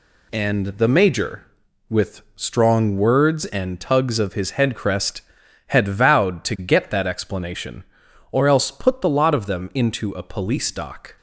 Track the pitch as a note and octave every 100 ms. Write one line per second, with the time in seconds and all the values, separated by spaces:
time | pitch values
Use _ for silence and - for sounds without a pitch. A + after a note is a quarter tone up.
0 | _ _ _ A2 G#2 G#2 G2 G2+ A2+ D3
1 | G3+ A2 D2+ - _ _ _ _ _ A2
2 | G2 - _ - - - A2+ A2+ A2 G2
3 | G#2+ C3 D3+ D#3+ - G2+ F#2 F2+ - C3
4 | C3 A2+ G2+ A2+ F#2+ - C#3 A#2 G#2 G2
5 | - - _ _ _ _ _ C3 G2+ G2
6 | C3 C#3+ F#2+ F2 - G#2 F2+ D3 - G2
7 | F#2 F2 - F#2+ F2 F2 C#2+ A1+ - _
8 | _ _ _ C3 C#3+ C3+ - - - C4
9 | F3+ C#3+ D#3 C#3+ G2 F2+ F#2 C3 A#2 -
10 | G#2 F2+ - - F#2+ B2+ - - D2 -
11 | - -